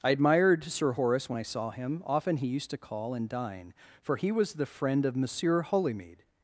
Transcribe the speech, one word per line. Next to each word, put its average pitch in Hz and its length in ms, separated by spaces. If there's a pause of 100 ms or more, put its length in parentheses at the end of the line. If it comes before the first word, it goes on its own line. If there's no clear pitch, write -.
I 127 60
admired 156 540
Sir 147 300
Horace 127 360
when 120 80
I 113 60
saw 110 300
him 131 340
often 151 320
he 127 100
used 135 220
to - 80
call 113 360
and 113 140
dine, 98 460 (280)
for 143 140
he 190 160
was 220 220
the 147 120
friend 139 380
of 127 120
Monsieur 165 460
Holymead. 113 640 (200)